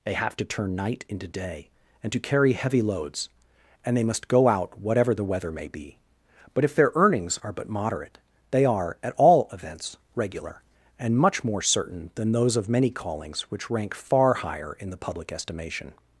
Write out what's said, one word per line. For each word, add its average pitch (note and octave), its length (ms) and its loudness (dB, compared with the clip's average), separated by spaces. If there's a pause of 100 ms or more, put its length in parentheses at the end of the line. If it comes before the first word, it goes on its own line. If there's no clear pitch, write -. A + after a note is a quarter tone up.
They G2+ 100 -4
have A2 240 -4
to G#2+ 80 -4
turn G2 300 -4
night G2 340 -4
into F#2+ 180 -8
day, F2 420 -10 (320)
and A2+ 100 -6
to B2+ 80 -2
carry C#3 340 2
heavy B2+ 280 2
loads, F2+ 480 -4 (560)
and B2 100 0
they A#2+ 80 2
must A2+ 240 -2
go B2+ 200 6
out G2 320 2
whatever A#2 340 2
the G#2 100 -2
weather F2+ 280 -4
may D#2 160 -10
be. D2 300 -14 (560)
But C3+ 100 2
if D3 120 0
their C#3 200 6
earnings D3+ 480 2
are G#2 100 -8
but - 160 -10
moderate, G#2 480 -4 (320)
they C3+ 160 4
are, F#2+ 380 0
at B2 140 -6
all D3 360 8
events, D#2+ 440 -12 (180)
regular, E2+ 480 -6 (360)
and A#2 180 2
much F3 260 2
more G#2 180 -2
certain F2 540 -4
than A2 160 0
those A#2 260 2
of G#2 120 -2
many B2 200 2
callings D#2 600 -10
which - 180 -10
rank G#2+ 240 -4
far C3 420 4
higher D2+ 380 -8
in G2 160 -10
the F#2 80 -12
public - 340 -10
estimation. E2 600 -10 (260)